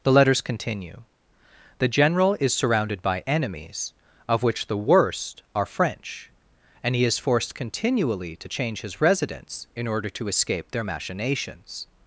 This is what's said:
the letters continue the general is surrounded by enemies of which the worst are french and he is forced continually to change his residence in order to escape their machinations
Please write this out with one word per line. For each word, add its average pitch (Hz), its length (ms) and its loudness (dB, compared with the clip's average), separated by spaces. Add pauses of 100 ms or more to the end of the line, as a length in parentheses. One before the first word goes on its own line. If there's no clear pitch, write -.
the 131 80 4
letters 131 300 6
continue 104 640 -8 (760)
the 127 100 2
general 175 500 4
is 135 140 2
surrounded 107 500 0
by 92 240 0
enemies 101 680 -4 (360)
of 117 140 2
which 117 240 0
the 104 100 -2
worst 113 640 2 (100)
are 101 120 0
french - 680 -4 (520)
and 123 120 0
he 123 80 4
is 120 160 2
forced 120 340 0
continually 117 840 -2
to - 100 -18
change 117 360 -6
his 101 200 -6
residence 147 640 0 (100)
in 120 120 -4
order 107 220 -2
to - 180 -6
escape 92 420 -2
their 113 140 -4
machinations 95 1040 -6 (180)